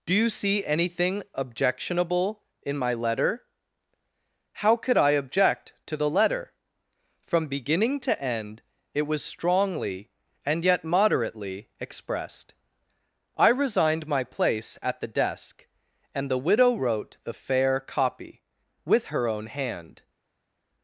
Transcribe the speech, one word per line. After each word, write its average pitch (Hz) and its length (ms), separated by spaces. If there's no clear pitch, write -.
"Do 180 100
you 226 140
see 202 360
anything 175 560
objectionable 175 1080
in 143 140
my 123 160
letter?" 120 500
How 214 200
could 233 220
I 147 140
object 147 640
to - 100
the 147 140
letter? 156 440
From 160 240
beginning 151 560
to - 220
end, 110 400
it 147 80
was 151 200
strongly, 170 840
and 160 220
yet 180 180
moderately, 117 840
expressed. - 760
I 180 120
resigned 180 580
my 143 160
place 123 580
at - 180
the 123 80
desk, 107 600
and 139 160
the 131 80
widow 220 380
wrote 120 500
the 117 100
fair 135 460
copy, 123 600
with 220 200
her 127 220
own 107 200
hand. 110 560